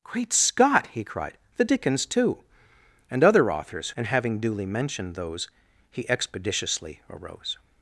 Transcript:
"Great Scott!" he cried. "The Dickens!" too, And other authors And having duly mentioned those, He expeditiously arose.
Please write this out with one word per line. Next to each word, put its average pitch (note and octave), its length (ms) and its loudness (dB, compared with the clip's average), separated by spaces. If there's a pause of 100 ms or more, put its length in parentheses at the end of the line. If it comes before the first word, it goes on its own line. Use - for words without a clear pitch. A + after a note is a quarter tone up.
"Great - 300 -6
Scott!" - 540 4
he A2+ 160 -6
cried. - 340 -8 (200)
"The B3 80 4
Dickens!" C3+ 400 0
too, A#3 380 0 (640)
And B2+ 140 2
other E3+ 280 6
authors D#2 440 -6
And A#2 120 -4
having A#2 320 0
duly G#2+ 260 -2
mentioned G2+ 500 -4
those, E2+ 340 -6 (400)
He - 200 -8
expeditiously F#2 920 -4 (100)
arose. E2+ 480 -12 (240)